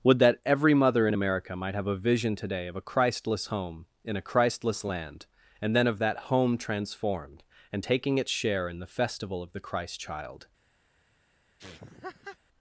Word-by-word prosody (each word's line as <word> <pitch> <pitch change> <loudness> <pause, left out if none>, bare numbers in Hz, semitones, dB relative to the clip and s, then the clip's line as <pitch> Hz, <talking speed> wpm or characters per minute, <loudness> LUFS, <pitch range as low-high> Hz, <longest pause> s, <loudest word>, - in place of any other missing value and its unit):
Would 130 0 +7
that 120 -2 +7
every 145 +2 +6
mother 130 -5 +5
in 105 - +3
America 95 -3 -1
might 95 +2 -5
have 100 0 -3
a 100 - 0
vision 115 +1 +1
today 95 -4 -5
of 90 +2 -10
a - - -6
Christless 110 -2 0
home 90 -5 -6 0.2
in 110 -3 -4
a 95 - -4
Christless 115 -2 +1
land, 80 -6 -7 0.3
and 110 +2 -1
then 120 0 +6
of 110 -4 -2
that 110 +3 -1
home 125 -2 +4
transformed, 100 - -5 0.3
and 100 -1 -4
taking 130 +3 +1
its 130 - -3
share 95 -6 0
in 85 - -11
the 90 - -10
festival 110 -7 -4
of 90 0 -14
the - - -8
Christ - - -7
Child! - - -10
105 Hz, 170 wpm, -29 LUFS, 95-120 Hz, 0.3 s, Would